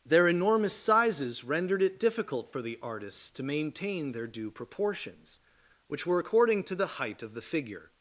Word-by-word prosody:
Their 175 +2 +7
enormous 200 +4 +3
sizes 210 - +4
rendered 180 +9 0
it 190 0 +2
difficult 225 -1 -1
for 135 - -6
the 115 -1 -8
artists 105 -4 -6
to 135 - -8
maintain 150 +2 -4
their 115 0 -7
due 110 -2 -9
proportions, 200 - -6 0.5
which - - -4
were 180 0 +3
according 220 +2 +3
to 190 - -3
the 195 0 0
height 110 -8 -6
of 110 -1 -12
the 115 - -10
figure. 120 -4 -6
170 Hz, 170 wpm, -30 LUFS, 120-200 Hz, 0.5 s, Their